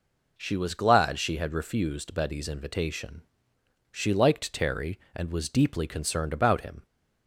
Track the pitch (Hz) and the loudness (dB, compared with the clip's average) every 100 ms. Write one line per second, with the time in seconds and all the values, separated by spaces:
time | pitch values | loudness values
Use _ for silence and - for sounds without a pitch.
0 | _ _ _ _ - 98 87 85 104 117 | _ _ _ _ -4 -2 -2 0 6 6
1 | 73 73 - 80 80 78 - 117 82 73 | 6 -2 -4 -2 -2 -4 -2 -2 -2 -4
2 | - - 73 73 73 73 71 - 82 - | -6 -4 -4 -4 -6 -8 -6 -4 -4 -4
3 | - 82 _ _ _ _ _ _ _ - | -10 -14 _ _ _ _ _ _ _ -4
4 | 107 98 110 110 - - 76 67 78 98 | 0 6 4 4 -4 -2 -2 0 -6 -8
5 | _ - 87 85 73 127 143 - 78 90 | _ -8 -4 -2 0 2 2 2 -4 -4
6 | 76 85 78 80 117 90 - - _ _ | -2 -2 -2 2 2 2 -2 -16 _ _
7 | _ _ | _ _